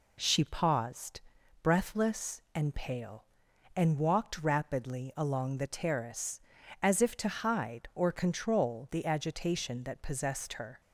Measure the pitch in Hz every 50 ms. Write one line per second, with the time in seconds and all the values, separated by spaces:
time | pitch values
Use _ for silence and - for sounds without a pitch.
0 | _ _ _ - - - - - 147 - - - - 165 151 127 113 120 135 -
1 | - - - - - - _ - _ - - - - 160 165 185 - - - 214
2 | 220 226 220 - - - - - _ _ _ - 151 147 - - - - 127 123
3 | 113 104 104 107 _ _ _ _ _ _ _ _ _ - - 185 175 165 156 139
4 | 156 160 180 214 226 - - 170 151 156 143 147 147 _ 143 131 117 127 127 127
5 | 131 135 - - 156 143 139 131 131 131 135 131 139 - - - - 170 151 127
6 | 117 120 110 - - - - - - _ - - - - - - - 196 196 -
7 | 233 240 - - - 208 - - - 226 233 196 123 113 120 120 - - _ -
8 | 180 175 - - - 180 170 - - 226 226 208 143 120 117 113 135 - - 165
9 | - 165 156 151 - 160 - - - 170 175 - - - 120 123 123 135 - -
10 | - - 143 127 - 139 139 - - - - - 120 110 131 - _ _